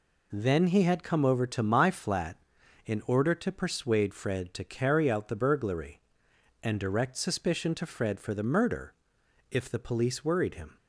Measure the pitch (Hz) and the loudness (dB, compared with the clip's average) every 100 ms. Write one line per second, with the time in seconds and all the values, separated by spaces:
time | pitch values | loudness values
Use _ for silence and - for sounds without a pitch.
0 | _ _ _ 104 120 143 180 196 175 180 | _ _ _ -2 2 4 4 4 4 2
1 | - 160 135 127 123 - 107 117 175 - | 0 2 4 2 0 0 2 4 4 0
2 | - 95 82 - _ _ _ _ - 107 | -2 -2 -2 -10 _ _ _ _ -6 -6
3 | - 127 147 170 196 185 180 - 120 110 | 0 2 2 0 -4 -4 -6 -4 0 2
4 | 101 - 104 95 92 - 98 - 131 156 | 2 -2 -4 -4 -6 -10 -12 -4 0 2
5 | 147 107 - 107 127 147 110 85 73 - | 2 0 -4 -2 0 0 0 -4 -8 -16
6 | _ _ _ _ _ _ 117 107 98 104 | _ _ _ _ _ _ -4 -2 0 0
7 | 127 - - - 180 165 165 165 165 - | -2 -4 -4 -2 -2 -2 -2 -4 -6 -2
8 | 110 101 - 101 110 175 233 69 65 _ | -2 -2 -4 -4 0 0 0 -2 -8 _
9 | _ _ _ _ _ 131 - 113 - 120 | _ _ _ _ _ -6 -4 -8 -4 0
10 | 120 127 156 180 110 80 76 - | 0 0 -2 0 -2 -4 -16 -16